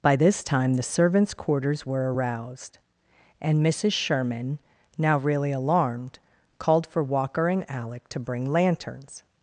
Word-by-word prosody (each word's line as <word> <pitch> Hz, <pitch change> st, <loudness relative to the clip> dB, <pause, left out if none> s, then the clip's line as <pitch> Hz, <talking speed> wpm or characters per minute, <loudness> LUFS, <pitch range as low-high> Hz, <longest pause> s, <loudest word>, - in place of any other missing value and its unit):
By 145 Hz, -1 st, +5 dB
this 175 Hz, +8 st, +4 dB
time, 130 Hz, -2 st, +1 dB
the 125 Hz, -, -1 dB
servants' 175 Hz, -, +3 dB
quarters 145 Hz, 0 st, -1 dB
were 130 Hz, -1 st, -2 dB
aroused, 125 Hz, 0 st, -5 dB, 0.6 s
and 155 Hz, +1 st, +2 dB
Missus 160 Hz, +7 st, +2 dB
Sherman, 130 Hz, -3 st, -1 dB, 0.4 s
now 155 Hz, -1 st, +3 dB
really 145 Hz, 0 st, 0 dB
alarmed, 130 Hz, -3 st, 0 dB, 0.4 s
called 160 Hz, 0 st, +2 dB
for 165 Hz, -, -1 dB
Walker 140 Hz, +4 st, 0 dB
and 185 Hz, -2 st, -2 dB
Alec 120 Hz, -2 st, -9 dB
to 155 Hz, -, -7 dB
bring 125 Hz, +2 st, -5 dB
lanterns. 165 Hz, -5 st, -1 dB
140 Hz, 140 wpm, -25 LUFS, 130-160 Hz, 0.6 s, By